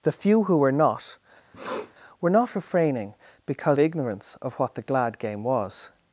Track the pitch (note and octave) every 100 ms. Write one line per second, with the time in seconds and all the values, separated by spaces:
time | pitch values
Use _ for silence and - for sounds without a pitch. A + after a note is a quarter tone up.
0 | D#3+ - G3 A3 G3 E3 C#3 C#3 C#3+ G#2
1 | - - _ - _ - - - - -
2 | - _ F3 G#3 A#3+ G3 - F3+ D#3+ B2+
3 | G2+ - - _ - G#2+ D#3+ C#3+ D#3+ E3
4 | B2+ G2+ - - C3 - B2+ - A2+ C3+
5 | A#2+ G#2 A2 G#2 A2+ C3 G2 - - _
6 | _